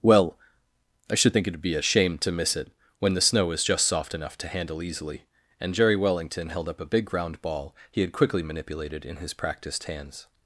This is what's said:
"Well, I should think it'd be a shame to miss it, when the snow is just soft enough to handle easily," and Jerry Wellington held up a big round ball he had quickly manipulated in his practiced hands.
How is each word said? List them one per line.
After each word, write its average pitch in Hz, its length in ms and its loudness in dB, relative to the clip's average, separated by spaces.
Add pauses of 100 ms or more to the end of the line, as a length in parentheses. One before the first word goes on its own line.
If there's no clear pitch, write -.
"Well, 104 360 6 (720)
I 107 60 0
should 110 200 4
think 101 120 2
it'd 85 160 -6
be 85 140 -2
a 73 60 0
shame 90 380 2
to 92 120 -2
miss 85 240 -2
it, 71 140 -8 (300)
when 98 140 2
the 92 80 0
snow 92 300 4
is 82 140 -2
just - 240 2
soft - 260 -2
enough 76 260 -8
to 85 80 -8
handle 82 360 -6
easily," 78 420 -8 (340)
and 92 140 -4
Jerry 110 240 6
Wellington 87 540 0
held 82 180 -4
up 80 120 -10
a 78 120 -4
big 110 220 0
round 85 260 -4
ball 73 340 -6 (160)
he 104 120 0
had 87 100 -2
quickly 98 300 2
manipulated 78 640 -8
in 82 100 -10
his 82 160 -10
practiced - 520 -6
hands. 73 420 -10 (180)